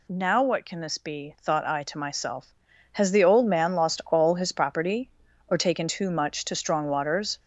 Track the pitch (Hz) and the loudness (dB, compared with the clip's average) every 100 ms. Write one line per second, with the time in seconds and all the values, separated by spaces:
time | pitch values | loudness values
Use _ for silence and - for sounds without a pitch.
0 | - 185 185 220 269 220 - 170 160 - | -10 -4 2 2 2 0 -4 -10 -8 -8
1 | 170 147 143 - - 156 - 151 143 151 | -8 -10 -12 -8 -2 0 0 -4 -6 -8
2 | 143 - 131 131 - _ _ _ _ - | -8 -6 -6 -8 -14 _ _ _ _ 0
3 | 196 202 175 220 233 170 170 180 160 - | 2 6 6 6 4 2 2 2 0 -2
4 | - 165 160 175 180 - 139 165 175 220 | 0 4 4 2 -2 -2 -2 0 -2 -4
5 | 262 _ _ _ _ 175 185 160 165 - | -6 _ _ _ _ 0 0 0 -4 -4
6 | 196 165 147 - - 175 - 160 147 139 | -2 -2 -2 -4 -8 -6 -2 -2 0 -2
7 | 143 180 208 - | 0 -2 -2 -8